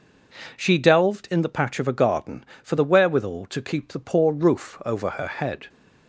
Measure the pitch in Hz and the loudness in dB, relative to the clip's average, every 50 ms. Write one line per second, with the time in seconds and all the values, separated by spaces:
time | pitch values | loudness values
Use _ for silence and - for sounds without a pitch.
0 | _ _ _ _ _ _ - - - - - - - - 180 160 127 165 160 165 | _ _ _ _ _ _ -20 -20 -20 -20 -14 -6 0 2 2 4 6 6 6 6
1 | 180 196 208 - - - 185 170 160 156 - - 143 127 - - 131 135 127 - | 4 2 -2 -4 -10 -4 -2 -2 -2 -2 -2 -4 -4 -4 -4 -4 -4 -4 0 2
2 | 131 110 90 78 - - 67 64 - _ - - _ - 170 156 147 143 175 190 | 2 2 2 -2 -4 -8 -14 -14 -16 _ -20 -20 _ -4 -2 -2 0 4 4 4
3 | 185 175 156 135 107 98 85 85 98 _ - 139 127 - - 151 - _ - 151 | 4 4 0 -2 -2 -2 -8 -10 -12 _ -10 -10 -6 -6 -6 -6 -8 _ -14 -14
4 | - - - 170 160 156 151 147 160 170 131 - - - - - - 120 113 101 | -8 -2 0 2 2 2 0 2 2 2 2 2 -4 -18 -18 -12 -6 -6 -6 -4
5 | 101 90 - - - 90 - - 151 123 85 - - - _ _ _ _ _ _ | -4 -6 -6 -6 -10 -10 -8 -6 -6 -6 -6 -10 -14 -20 _ _ _ _ _ _
6 | _ | _